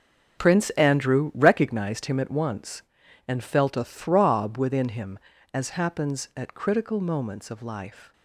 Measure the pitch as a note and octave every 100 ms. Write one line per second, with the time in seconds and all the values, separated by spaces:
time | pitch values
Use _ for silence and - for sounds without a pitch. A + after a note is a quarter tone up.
0 | _ _ _ _ F3 F#3 - - D3 C#3+
1 | C3 C3 D3+ B2 D3+ - C#3 A2+ G2+ A2
2 | - C3+ C3+ C#3 D#3 G2+ - - _ _
3 | _ _ - B2+ - D3 C#3 C3 A#2+ -
4 | - F#3 F#3+ A2+ G#2+ A2+ C3 C3+ B2+ G#2+
5 | G2 F#2+ _ _ _ C3+ C3 - E3+ E3+
6 | D3 C3+ - - B2 - G3+ G#3+ A3 G#3+
7 | F3+ D#3 A#2 G2+ - A2 A#2 G#2+ F2+ -
8 | - _